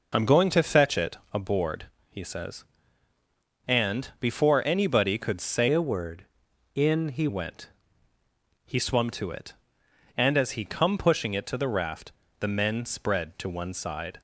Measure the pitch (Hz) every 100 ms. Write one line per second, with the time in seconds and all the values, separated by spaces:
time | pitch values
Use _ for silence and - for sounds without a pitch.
0 | _ 113 113 151 190 170 151 151 143 -
1 | 85 - _ 104 95 98 82 - - _
2 | _ - 87 90 90 - _ _ _ _
3 | _ _ _ _ _ _ - 123 104 110
4 | - - 120 - 151 139 143 185 196 123
5 | 95 107 - 90 - - 120 160 156 98
6 | 85 85 - _ _ _ _ 139 147 160
7 | 160 127 151 98 82 - - _ _ _
8 | _ _ _ _ _ _ _ 127 - 123
9 | 117 - 95 - - - _ _ _ _
10 | _ - 127 147 127 - 104 - 175 202
11 | 170 156 113 101 - 123 135 101 82 78
12 | - _ _ _ 101 104 107 113 120 -
13 | - 98 80 - 95 87 87 90 - 78
14 | 85 -